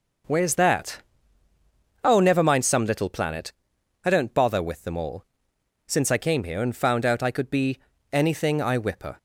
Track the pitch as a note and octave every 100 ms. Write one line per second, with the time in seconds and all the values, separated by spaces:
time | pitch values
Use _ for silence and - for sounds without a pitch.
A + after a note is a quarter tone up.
0 | _ _ - D#3 F3+ D#3+ F3 G2 - -
1 | _ _ _ _ _ _ _ _ _ _
2 | C#4 A3 F#3 F3 D#3 C#3 - C3 A2 G#2+
3 | F#2+ - F2 D#2+ - _ _ _ _ _
4 | F3+ F3+ A#2+ - B2 G2+ E2+ D#2+ - E2+
5 | D#2 E2 _ _ _ _ _ _ _ D#3+
6 | C3 A#2+ D#3+ D#3 E2+ E2+ B2 A2+ C3 A#2+
7 | A#2+ A#2+ B2+ C3+ B2+ C#3 C3+ C3 _ _
8 | _ C#3+ D#3+ D3+ D#3 D3+ A#2+ B2+ G#2+ -
9 | D#2 -